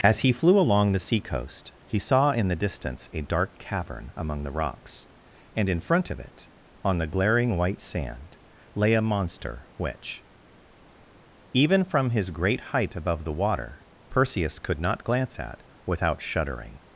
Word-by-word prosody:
As 105 +2 +8
he 130 - +6
flew 170 +11 +6
along 105 - +5
the 95 - +1
seacoast 90 - -2
he 105 - -1
saw 135 +6 +5
in 115 -8 +1
the 90 - 0
distance 80 -9 -4
a 80 - -5
dark 75 - -2
cavern - - -7
among 75 -2 -5
the 70 - -7
rocks, - - -3 0.5
and 105 -3 0
in 90 -3 0
front 170 - +1
of - - -6
it, - - -16 0.4
on 95 -3 +2
the 80 -1 -2
glaring 110 +5 +2
white 90 +3 -1
sand, 70 +8 -5 0.4
lay 105 +2 +4
a 110 - +4
monster 100 -5 -3
which, - - -7 1.3
even 185 +9 +5
from 135 -8 +1
his 105 -6 0
great 80 - +1 0.2
height - - 0
above 85 -3 -3
the 75 -1 -5
water, 90 - -2 0.2
Perseus 105 - +2
could - - -4
not - - -1
glance 125 +1 -1
at - - -10 0.2
without - - 0
shuddering. - - -4
100 Hz, 165 wpm, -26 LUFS, 85-120 Hz, 1.3 s, As